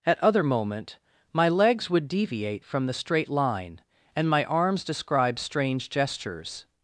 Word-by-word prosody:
At 170 Hz, -, +3 dB
other 215 Hz, -2 st, +5 dB
moment 110 Hz, -6 st, -2 dB, 0.4 s
my 165 Hz, +1 st, +4 dB
legs 210 Hz, +5 st, +4 dB
would 170 Hz, -4 st, +2 dB
deviate 115 Hz, -, -3 dB
from 135 Hz, -2 st, -3 dB
the 130 Hz, -, -3 dB
straight 160 Hz, +5 st, -1 dB
line, 115 Hz, -, -2 dB, 0.3 s
and 155 Hz, +1 st, +1 dB
my 150 Hz, -2 st, +4 dB
arms 180 Hz, +3 st, +1 dB
describe 125 Hz, -5 st, 0 dB
strange 130 Hz, -3 st, -2 dB
gestures. 135 Hz, -, -4 dB
145 Hz, 150 wpm, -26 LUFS, 125-170 Hz, 0.4 s, other